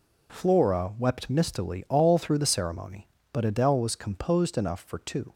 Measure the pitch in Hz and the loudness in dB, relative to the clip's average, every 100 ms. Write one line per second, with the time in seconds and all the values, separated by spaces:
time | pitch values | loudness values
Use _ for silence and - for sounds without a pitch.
0 | _ _ _ - 185 185 117 90 92 110 | _ _ _ -4 2 4 4 2 -2 -2
1 | 123 - - 139 170 - 87 90 - 139 | -2 -2 -2 0 0 -2 -6 -6 0 4
2 | 165 170 - 147 143 - 87 82 98 113 | 4 4 2 0 0 0 -2 -6 -10 -14
3 | - _ _ 120 113 104 135 135 117 - | -18 _ _ -2 0 2 2 2 -2 -4
4 | - 98 - 175 170 - 92 85 - 85 | -6 -6 0 0 0 -2 -4 -6 -10 -12
5 | - 147 - | -8 -8 -8